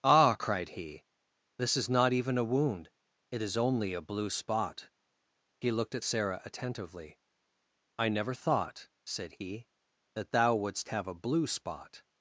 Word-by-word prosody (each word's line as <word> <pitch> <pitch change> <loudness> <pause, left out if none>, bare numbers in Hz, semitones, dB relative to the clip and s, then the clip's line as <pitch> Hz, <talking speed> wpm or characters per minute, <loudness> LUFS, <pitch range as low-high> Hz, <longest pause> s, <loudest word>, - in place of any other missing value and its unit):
"Ah!" - - +9
cried - - -2
he, 80 -4 -10 0.5
"this 125 0 +3
is - - 0
not 125 0 +5
even 125 0 +1
a 120 - +3
wound, 125 - +1 0.4
it 120 -2 -4
is 105 +1 -2
only 115 -5 +2
a 90 - -4
blue 105 +5 -4
spot." - - -2 0.7
He 125 - +1
looked 115 +1 -1
at 130 - -3
Sarah 100 -5 0
attentively. 100 -11 -8 0.8
"I 115 -1 +2
never 105 +4 0
thought," - - -1 0.2
said - - -5
he, 100 +5 -8 0.5
"that - - -7
thou 115 0 +6
wouldst 100 -2 -2
have 105 -3 -3
a 95 - -6
blue 145 - 0
spot. - - -6
115 Hz, 155 wpm, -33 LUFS, 100-125 Hz, 0.8 s, Ah